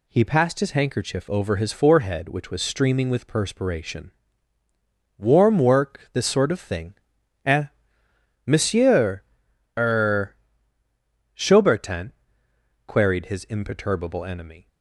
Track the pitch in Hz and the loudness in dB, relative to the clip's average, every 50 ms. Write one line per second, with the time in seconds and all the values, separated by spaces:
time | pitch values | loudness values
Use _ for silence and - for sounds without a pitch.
0 | _ _ _ 120 113 - 143 156 165 165 - - 208 - - 143 143 139 - 110 | _ _ _ 0 0 2 2 0 0 0 -2 -6 -6 -4 -2 -2 -2 -2 -4 -6
1 | 98 - - 92 - - 101 104 101 104 104 95 110 104 - - 147 147 165 160 | -8 -6 -8 -10 -6 -4 -4 -4 -2 -2 -2 -2 -2 -4 -2 2 4 4 6 4
2 | 113 95 90 78 90 - - 90 - - - - - - - - 135 131 131 131 | 2 -2 -6 -8 -8 -8 -10 -10 -8 -8 -8 -8 -8 -8 -2 0 0 0 0 0
3 | 131 127 123 123 - - - 113 101 90 - - 95 92 85 80 80 - - 78 | 0 -2 -2 -4 -6 -4 -4 -4 -4 -4 -6 -6 -6 -6 -6 -6 -8 -12 -14 -14
4 | - 90 _ _ _ _ _ _ _ _ _ _ _ _ _ _ _ _ _ _ | -14 -16 _ _ _ _ _ _ _ _ _ _ _ _ _ _ _ _ _ _
5 | _ _ _ - 98 113 139 175 202 220 220 180 127 123 131 135 143 _ - - | _ _ _ -6 2 4 6 6 6 6 4 4 4 4 4 2 2 _ -10 -20
6 | - _ _ 127 117 - - 139 135 143 180 - - - 98 85 80 90 104 _ | -20 _ _ -4 -4 -2 0 0 0 0 -2 -8 -6 -8 -8 -8 -8 -12 -18 _
7 | _ _ _ _ _ _ _ _ _ 135 139 151 147 143 _ _ _ _ _ _ | _ _ _ _ _ _ _ _ _ 0 0 0 0 -6 _ _ _ _ _ _
8 | _ _ _ _ _ _ _ _ _ - 143 156 - - - 226 254 269 233 156 | _ _ _ _ _ _ _ _ _ 0 0 0 0 0 2 2 4 4 4 2
9 | 117 98 98 101 _ _ _ _ _ _ _ _ _ _ _ 113 117 117 113 110 | 2 0 -4 -8 _ _ _ _ _ _ _ _ _ _ _ -4 -2 0 0 0
10 | 107 107 104 101 98 - _ _ _ _ _ _ _ _ _ _ _ _ _ _ | 0 0 0 -2 -2 -6 _ _ _ _ _ _ _ _ _ _ _ _ _ _
11 | _ _ _ _ _ _ _ - - - 190 214 208 180 117 101 - - 92 85 | _ _ _ _ _ _ _ -8 4 6 6 6 6 4 0 0 -4 -8 -8 -8
12 | 90 135 _ _ _ _ _ _ _ _ _ _ _ _ _ _ _ - - 117 | -8 -12 _ _ _ _ _ _ _ _ _ _ _ _ _ _ _ -4 0 2
13 | 104 98 92 90 87 - 101 92 - _ 110 104 101 - - - - 104 98 85 | 2 2 2 -2 -4 -6 -8 -10 -8 _ -8 -8 -6 -8 -10 -10 -4 -4 -4 -4
14 | 87 85 87 87 87 92 92 87 82 82 80 85 _ _ _ _ | -4 -8 -8 -8 -8 -8 -10 -12 -12 -16 -20 -20 _ _ _ _